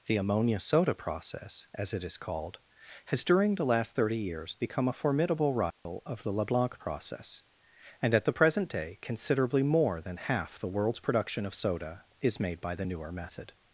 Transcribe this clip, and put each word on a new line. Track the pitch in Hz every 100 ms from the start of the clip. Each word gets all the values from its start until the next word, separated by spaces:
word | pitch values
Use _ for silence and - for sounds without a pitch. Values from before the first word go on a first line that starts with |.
| -
The | 107
ammonia | 98 104 117 104
soda | - 151 175
process, | 101 - 80 - - 98 - -
as | - 104
it | 95
is | 90 -
called, | - 82 78 - _ _ - -
has | - 135
during | - 180 208
the | 196
last | 139 117 110
thirty | - 110 113
years | 98 82 80
become | - 120 - 127
a |
formidable | - 147 139 175 156 147
rival | 123 87 - 85 90
of | - 117
the | 107
Leblanc | 101 104 123 123 -
process, | - 73 - - - - _ _ _ - - -
and | 123
at | 113
the | -
present | - 160 208 190
day | 95 80 92
considerably | - 113 - 135 127 139
more | 139 160 131 85
than | - 90
half | - 120 - -
the | 98
world's | 101 107 117
production | - 120 - -
of | 101
soda | - 107 85 78 82 - -
is | 123 101
made | 95 85
by | 87
the | 87
newer | 95 87 78
method. | 87 87 - 101 _ _